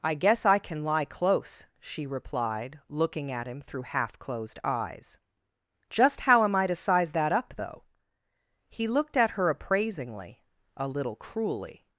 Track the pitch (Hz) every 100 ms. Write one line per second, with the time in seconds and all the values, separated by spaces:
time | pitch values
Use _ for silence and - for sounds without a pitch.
0 | 160 151 185 233 208 202 - 151 151 156
1 | 147 - 180 175 - - - _ - -
2 | 139 135 - 131 117 110 127 147 _ 147
3 | 160 156 139 123 120 135 - 135 123 139
4 | 117 - - 120 110 - 135 123 98 -
5 | - - _ _ _ _ _ _ _ -
6 | 269 - - 240 208 196 190 175 - 180
7 | 170 160 151 196 - - 98 - _ _
8 | _ _ _ _ _ _ _ - 226 254
9 | 302 269 226 - 180 139 - 196 220 170
10 | 123 107 92 117 _ _ _ - 139 139
11 | 131 107 - 226 220 117 87 76 _